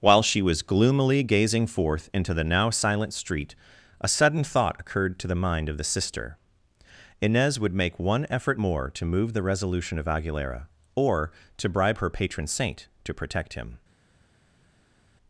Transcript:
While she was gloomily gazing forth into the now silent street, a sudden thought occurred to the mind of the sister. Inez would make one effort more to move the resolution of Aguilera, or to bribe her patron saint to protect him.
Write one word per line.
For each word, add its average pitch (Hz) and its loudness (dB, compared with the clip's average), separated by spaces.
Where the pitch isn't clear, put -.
While 104 8
she - 0
was 85 2
gloomily 131 4
gazing 110 2
forth 78 -2
into 92 -2
the 80 0
now 90 2
silent 107 -2
street, 73 -6
a - -2
sudden 151 2
thought 120 0
occurred 95 -2
to - -8
the 87 0
mind 85 -2
of 76 -6
the 73 -6
sister. 67 -6
Inez 123 2
would 101 0
make 90 0
one 107 0
effort 127 -2
more 82 0
to - -8
move 98 0
the 107 -2
resolution 92 -2
of 78 -4
Aguilera, 76 -4
or 98 0
to - -4
bribe 98 2
her 90 -2
patron 82 -4
saint - -6
to - -6
protect - -8
him. 58 -12